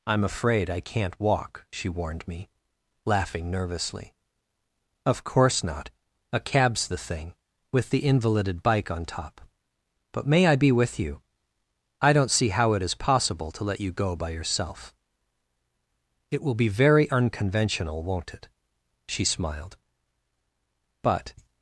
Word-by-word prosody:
"I'm 105 -1 +2
afraid 105 0 0
I 90 0 -4
can't 100 -5 -5
walk!" 105 -3 -2
she - - -6
warned 85 -1 -7
me, 90 +2 -11 0.6
laughing 85 +1 -1
nervously. 90 -3 -5 0.9
"Of - - +1
course 130 -1 +4
not. - - -7 0.4
A - - +1
cab's 125 -6 +2
the 90 - -5
thing, 85 0 -9 0.4
with 130 -4 +1
the 135 +1 0
invalided 110 -9 +1
bike 110 -3 +2
on 85 0 -5
top. - - -11 0.7
But - - -6
may 170 +5 +6
I 155 - +7
be 140 0 +5
with 120 -1 +2
you? 70 -2 -5 0.8
I 145 +2 +7
don't 140 -5 +4
see 125 - +5
how 110 +2 +3
it 100 - -1
is 90 - -1
possible 80 0 +1
to 105 - -9
let 100 -1 -3
you 100 -3 -4
go 90 0 -3
by 85 0 -6
yourself." 80 -1 -4 1.4
"It 145 - -3
will 135 -6 -1
be 115 0 +2
very 150 +8 +6
unconventional, 105 - -1
won't 90 -2 -6
it?" - - -22 0.6
she - - -2
smiled. 80 +5 -2 1.2
"But - - -1
100 Hz, 145 wpm, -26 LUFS, 85-125 Hz, 1.4 s, I